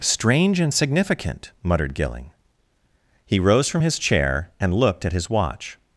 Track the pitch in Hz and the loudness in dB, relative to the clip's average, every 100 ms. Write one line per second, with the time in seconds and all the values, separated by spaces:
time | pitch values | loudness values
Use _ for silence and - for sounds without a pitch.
0 | - - 110 139 190 185 160 - 143 151 | -4 0 2 4 2 2 0 0 0 0
1 | 196 185 80 - - _ 90 85 71 67 | 0 -2 -4 -8 -14 _ 0 0 0 -4
2 | 69 58 67 _ _ _ _ _ _ _ | -6 -6 -16 _ _ _ _ _ _ _
3 | _ _ _ 101 92 113 139 170 160 - | _ _ _ 2 4 4 2 0 0 -2
4 | - 95 69 67 85 _ 95 92 123 90 | 0 0 2 -2 -6 _ 0 2 2 0
5 | 95 90 - 110 82 - - - _ | -4 -4 -2 -2 -2 -6 -16 -18 _